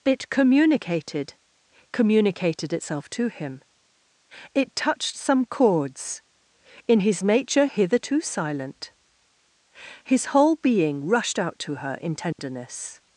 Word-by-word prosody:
It 265 -2 0
communicated 255 - +2 0.6
communicated 200 -8 +1
itself 155 -3 -5
to 240 0 -2
him, 145 - -10 0.9
it 265 -4 0
touched 305 - -1
some 270 -3 +1
chords 185 - 0 0.6
in 230 -3 +5
his 195 -2 +1
nature 255 +7 +3
hitherto 245 - +1
silent. 150 - -6 1.1
His 260 -3 +1
whole 300 +2 +5
being 165 - 0
rushed 235 -1 +1
out 170 -5 -4
to 145 - -6
her 135 -2 -7
in 165 +2 -5
tenderness. 135 -6 -9
205 Hz, 110 wpm, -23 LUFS, -, 1.1 s, in